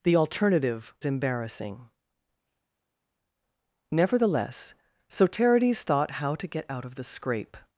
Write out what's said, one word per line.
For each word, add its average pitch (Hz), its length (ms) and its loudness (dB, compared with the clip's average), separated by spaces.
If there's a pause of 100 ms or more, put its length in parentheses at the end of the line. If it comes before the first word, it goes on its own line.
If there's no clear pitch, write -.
The 170 120 4
alternative 151 880 2
embarrassing; 123 840 -4 (2000)
nevertheless, 170 840 0 (340)
Soterides 240 760 2
thought 143 340 0
how 143 160 -2
to 156 140 -8
get 156 200 -8
out 127 160 -8
of 127 120 -12
the 127 80 -10
scrape. - 520 -6 (220)